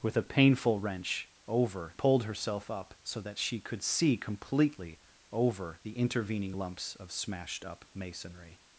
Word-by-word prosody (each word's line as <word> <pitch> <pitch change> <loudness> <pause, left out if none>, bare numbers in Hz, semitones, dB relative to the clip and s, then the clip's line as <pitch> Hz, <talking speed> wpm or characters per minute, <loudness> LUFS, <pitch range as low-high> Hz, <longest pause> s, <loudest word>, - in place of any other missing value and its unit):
With 110 0 -1
a - - +4
painful 130 -5 +6
wrench 95 -3 -3 0.2
over 95 -8 0
pulled 135 +6 +4
herself 105 -1 -4
up - - -7
so 110 - -5
that 105 0 -10
she 115 -4 0
could 100 +1 -8
see 150 -8 +4
completely 105 - 0 0.3
over 100 -8 0
the 110 +2 -10
intervening 110 -5 0
lumps 90 -2 -6
of 95 -3 -15
smashed 90 -5 -4
up - - -12
masonry. 90 -2 -11
105 Hz, 150 wpm, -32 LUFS, 90-120 Hz, 0.3 s, painful